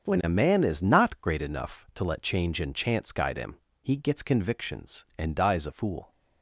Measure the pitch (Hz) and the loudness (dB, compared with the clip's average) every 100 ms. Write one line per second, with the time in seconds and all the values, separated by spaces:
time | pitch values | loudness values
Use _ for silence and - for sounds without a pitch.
0 | - 190 85 87 151 202 123 78 92 165 | 2 0 2 4 4 4 2 2 4 4
1 | 233 - - 78 71 73 - - - - | 4 0 -2 -2 -2 -6 -8 -12 -18 -4
2 | 90 76 - 95 85 80 73 69 - 113 | -2 -2 -2 0 0 -2 -4 -2 0 0
3 | - - 69 65 53 - _ _ - 143 | -2 -2 -2 -2 -10 -14 _ _ -4 0
4 | 151 143 - 127 92 117 - 50 - - | 0 -2 2 2 2 -4 -6 -10 -10 -14
5 | - - 80 78 95 90 76 - 107 87 | -14 -6 -4 2 2 2 -2 -4 -4 -4
6 | - _ _ _ | -10 _ _ _